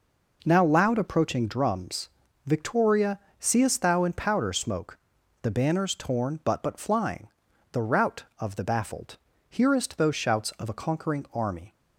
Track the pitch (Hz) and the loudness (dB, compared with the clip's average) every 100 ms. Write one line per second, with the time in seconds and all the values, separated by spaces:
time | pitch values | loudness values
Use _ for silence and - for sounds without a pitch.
0 | _ _ _ _ 156 175 170 156 208 226 | _ _ _ _ 2 4 6 4 4 0
1 | 180 165 160 131 110 120 135 92 90 - | 0 0 0 0 -2 0 0 -2 -6 -10
2 | - _ _ _ 135 156 - 240 220 214 | -12 _ _ _ -2 -2 0 2 4 4
3 | 202 190 _ _ - 233 262 - 180 175 | 2 -2 _ _ 0 2 2 2 2 2
4 | 180 - - 208 104 - - 92 87 - | 2 0 -2 0 0 -2 -2 -4 -6 -20
5 | _ _ _ _ 117 101 139 180 190 - | _ _ _ _ -2 0 0 0 -2 -6
6 | - 123 127 156 - - 143 - - 220 | -4 -2 -2 -2 -2 -2 -4 -6 -2 0
7 | 165 85 104 _ _ _ _ 123 110 160 | 0 -6 -14 _ _ _ _ -4 0 2
8 | 226 - - _ 110 101 98 117 - - | 2 -2 -20 _ -6 -4 -2 -2 -2 -10
9 | - - _ _ _ - 262 277 - - | -14 -20 _ _ _ 0 2 2 -2 0
10 | 156 143 - 110 - - 110 104 - 160 | 0 2 0 0 0 -8 -8 -6 -6 -4
11 | 165 147 131 120 110 87 90 _ _ | -4 -4 -6 -4 -4 -4 -12 _ _